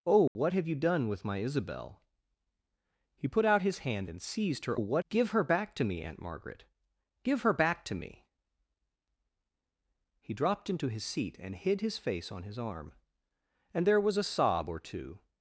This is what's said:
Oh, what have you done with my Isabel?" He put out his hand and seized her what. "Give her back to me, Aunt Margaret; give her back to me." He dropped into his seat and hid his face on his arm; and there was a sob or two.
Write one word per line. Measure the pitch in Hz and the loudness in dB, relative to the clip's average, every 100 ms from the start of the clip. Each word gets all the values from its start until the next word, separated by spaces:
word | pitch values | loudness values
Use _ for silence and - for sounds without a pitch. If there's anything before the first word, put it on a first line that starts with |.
Oh, | - 208 | 6 6
what | 151 107 156 | 6 2 0
have | 185 160 | 0 -2
you | |
done | 143 165 175 113 | 0 2 2 0
with | 101 | -2
my | 107 98 | -2 -2
Isabel?" | 117 139 90 64 60 92 _ _ _ _ _ _ _ _ _ _ _ | -2 -2 -4 -8 -10 -16 _ _ _ _ _ _ _ _ _ _ _
He | _ 139 | _ 0
put | 220 | 2
out | 220 208 | 4 4
his | 190 180 | 2 -2
hand | 135 104 92 | -2 -2 -4
and | 90 | -8
seized | - - 202 135 | -8 -2 -2 -2
her | - | 0
what. | 120 101 143 - | 0 2 0 2
"Give | 220 233 | 2 2
her | 220 | 2
back | 156 170 208 - | 2 0 -2 -2
to | |
me, | 113 85 | -2 0
Aunt | 80 - | -6 -8
Margaret; | 87 80 - - - _ _ _ _ _ | -10 -10 -12 -16 -20 _ _ _ _ _
give | 247 269 | -2 2
her | 233 | 2
back | 165 160 175 - | 4 2 0 -6
to | 90 | -6
me." | 67 - _ _ _ _ _ _ _ _ _ _ _ _ _ _ _ _ _ _ _ _ | -6 -14 _ _ _ _ _ _ _ _ _ _ _ _ _ _ _ _ _ _ _ _
He | - | -10
dropped | 104 156 202 - | 0 0 0 -2
into | 180 135 | -2 -2
his | 110 | -4
seat | - - 101 - | -4 -4 -4 -6
and | 95 95 | -10 -4
hid | 185 196 | -2 0
his | 214 - | -2 -4
face | - 92 - | -4 -4 -6
on | 92 | -10
his | 92 110 | -10 -8
arm; | 117 82 78 - _ _ _ _ _ _ _ | -6 -8 -12 -18 _ _ _ _ _ _ _
and | - 180 | 0 4
there | 208 | 4
was | 202 202 | 4 0
a | |
sob | 196 - 127 87 80 | -2 2 4 4 -2
or | 82 | -8
two. | - 92 67 87 _ _ | -8 -10 -10 -14 _ _